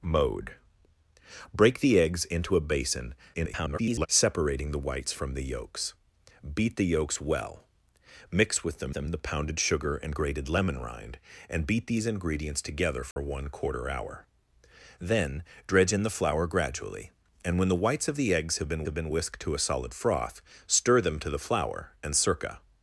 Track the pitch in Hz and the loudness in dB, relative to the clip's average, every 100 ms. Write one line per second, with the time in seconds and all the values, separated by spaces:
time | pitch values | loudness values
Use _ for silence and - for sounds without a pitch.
0 | 85 80 71 50 - - _ _ _ _ | 2 2 2 0 -10 -16 _ _ _ _
1 | _ _ - - - - 110 131 143 98 | _ _ -20 -20 -10 8 8 8 6 6
2 | 80 87 - 85 85 90 76 71 62 65 | 6 2 -2 -2 2 2 4 0 0 -4
3 | 60 - - - - - 78 73 - 117 | -6 -14 -12 -6 -4 -2 -4 0 -2 0
4 | - - 107 87 76 67 71 73 67 65 | 2 4 4 2 0 0 -4 -4 -4 -4
5 | 69 - 71 67 65 62 58 - - - | -6 -6 -6 -4 -6 -6 -8 -8 -8 -10
6 | _ _ - - 69 76 113 - 95 78 | _ _ -20 -16 -8 0 0 2 2 2
7 | 78 - 73 73 52 - _ _ _ _ | 0 -2 -2 -2 -4 -12 _ _ _ _
8 | - - - 87 107 - 82 76 65 69 | -20 -20 -4 2 2 0 -4 -6 -8 -6
9 | 71 82 - 76 76 78 - 78 73 73 | -4 -6 -4 -4 -4 -2 0 0 0 -4
10 | 78 73 73 71 67 90 95 65 60 58 | -4 -2 -2 -2 0 0 0 -2 -10 -12
11 | 55 64 - - - 82 76 113 - 117 | -14 -16 -20 -20 -6 -4 0 -2 0 -2
12 | 113 104 82 73 76 73 - 73 85 64 | 0 -2 -2 -4 -4 -6 -6 -2 -2 -2
13 | 62 71 71 69 71 - 71 62 65 65 | -6 -6 -6 -6 -6 -4 -4 -4 -6 -6
14 | 50 - - _ _ _ - - - - | -8 -12 -20 _ _ _ -20 -20 -20 -12
15 | 87 110 73 71 - - - 95 92 101 | 0 0 0 -4 -10 -18 4 6 6 4
16 | 110 - 87 78 85 92 71 - 50 50 | 0 0 0 2 2 0 0 -4 -10 -10
17 | 52 _ _ _ 90 87 92 90 107 143 | -14 _ _ _ -2 2 4 4 2 0
18 | - 143 123 85 80 - 76 80 78 82 | -2 0 2 2 0 -4 -2 -2 -4 -4
19 | 80 80 - - - 71 - 67 62 - | -2 -2 -2 -6 -4 -2 0 -2 -4 -2
20 | 120 78 57 - _ - - - - 123 | 0 0 -2 -10 _ -20 0 2 6 6
21 | 87 76 - 71 - 113 62 50 50 _ | 6 0 -4 -4 -2 -2 -2 -6 -12 _
22 | 76 - - 90 - - _ _ | -2 0 2 0 -4 -8 _ _